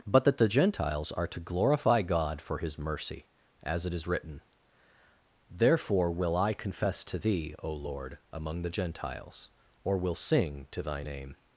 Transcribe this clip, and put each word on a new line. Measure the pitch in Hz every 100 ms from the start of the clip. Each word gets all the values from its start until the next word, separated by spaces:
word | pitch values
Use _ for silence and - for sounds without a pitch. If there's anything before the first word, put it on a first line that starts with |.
| -
But | 131
that | 139 131
the | 110
Gentiles | 117 190 - 76 76 78
are | - 87
to | -
glorify | 82 87 113 143 - 117
God | 87 85 76 78
for | - 78
his | 82 73
mercy, | 76 76 - - - _ _ _
as | - 85
it | 85
is | 85 85
written: | 85 - 73 _ _ _ _ _ _ _ _ _ _ _
Therefore | 90 117 160 - 98 87
will | 85 87
I | 85 101
confess | - 101 - 101 -
to | - 90
thee, | 110 92 76 78
O | 80
Lord, | 76 71 69 65 - _
among | 80 78 82
the | 85
Gentiles | 92 87 80 67 64 - - - _ _ _
or | 101 98
will | 90
sing | 85 - 156 82 71 69
to | -
thy | 78 71
name. | 73 69 67 - _